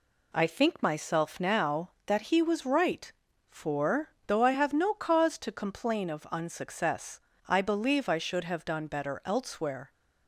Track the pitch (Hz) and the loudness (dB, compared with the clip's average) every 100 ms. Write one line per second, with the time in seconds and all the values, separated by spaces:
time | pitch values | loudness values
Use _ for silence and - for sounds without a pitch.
0 | _ _ _ 160 165 - 302 - 185 156 | _ _ _ 0 0 4 2 2 -2 -2
1 | - 160 151 - 185 220 156 147 180 _ | 0 0 0 -2 0 2 2 -2 -4 _
2 | - 208 214 330 330 320 254 285 349 - | -2 -2 2 2 2 0 2 2 2 -2
3 | - _ _ _ _ - 165 143 151 254 | -12 _ _ _ _ -8 -4 0 2 0
4 | 311 _ - 208 247 262 285 294 392 427 | -2 _ -2 2 4 4 2 2 0 0
5 | - 330 330 - - - 202 - 240 220 | 2 4 4 0 -10 -6 -6 -4 -2 -2
6 | 180 151 - 165 165 - 135 - 165 120 | -2 -6 -6 -6 -6 -8 -10 -2 -2 -2
7 | - - _ _ - 185 196 208 240 285 | -8 -16 _ _ 0 0 2 0 2 2
8 | 226 160 - 180 175 170 - 160 156 147 | 2 -2 0 -4 -2 -6 -4 -4 -4 -6
9 | 143 135 - 220 - - 151 135 135 _ | -4 -6 -2 -2 -4 -4 -4 -4 -12 _
10 | _ _ | _ _